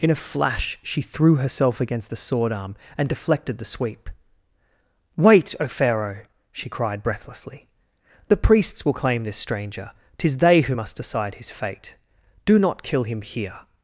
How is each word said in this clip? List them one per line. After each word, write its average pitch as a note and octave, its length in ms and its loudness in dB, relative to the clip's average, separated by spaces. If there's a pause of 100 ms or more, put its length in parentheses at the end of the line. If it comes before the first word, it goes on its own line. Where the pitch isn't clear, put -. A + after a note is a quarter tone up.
In D#3+ 80 2
a D#3+ 60 4
flash - 640 -4
she - 220 -6
threw D#3+ 320 4
herself B2+ 440 0
against A#2+ 320 -6
the A#2 60 -8
sword A#2 380 -2
arm G2 220 -8 (220)
and C#3+ 120 0
deflected C#3 480 -2
the A2+ 80 -10
sweep. - 440 -6 (1080)
"Wait, F#3+ 420 6
O D3 80 -2
Pharaoh!" G#2+ 540 -2 (320)
she - 160 -12
cried G#2 340 -4
breathlessly. - 680 -8 (600)
"The G3 80 6
priests - 480 4
will C#3+ 80 4
claim A#2+ 300 0
this G#2+ 160 -6
stranger; G2+ 540 -6 (260)
'tis C#3+ 180 0
they F3 240 6
who B2 140 -2
must A2+ 240 -6
decide G#2+ 380 -6
his - 160 -12
fate! - 440 -10 (500)
Do G#3 140 6
not F#3+ 240 0
kill B2+ 220 -2
him A2+ 160 -6
here!" G2+ 400 -8 (220)